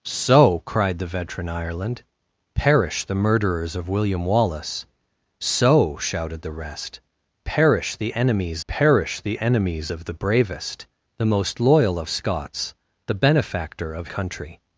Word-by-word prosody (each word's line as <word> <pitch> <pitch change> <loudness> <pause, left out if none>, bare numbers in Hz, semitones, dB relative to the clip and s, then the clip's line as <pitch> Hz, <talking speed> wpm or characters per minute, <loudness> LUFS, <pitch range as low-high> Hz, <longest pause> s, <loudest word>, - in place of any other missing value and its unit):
"So," 85 -2 +5
cried 100 -5 0
the 95 - -5
veteran 90 0 -6
Ireland, 85 +7 -5 0.5
"perish - - +3
the - - -5
murderers 95 -5 0
of 90 -1 -6
William 95 -2 -1
Wallace!" 95 -6 0 0.5
"So," - - +4
shouted 80 -1 -4
the 80 - -8
rest, 75 -1 -10 0.4
"perish - - +2
the 110 +1 -5
enemies 95 -10 0
perish 150 -1 +2
the 105 +1 -5
enemies 95 -9 0
of 85 -1 -8
the - - -7
bravest, 100 +4 -1 0.3
the 115 - -1
most 100 -2 0
loyal 125 - +4
of 80 - -8
Scots, - - -4 0.3
the 110 - -1
benefactor 90 - 0
of 85 -1 -9
country!" 90 +2 -8
95 Hz, 135 wpm, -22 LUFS, 85-110 Hz, 0.5 s, So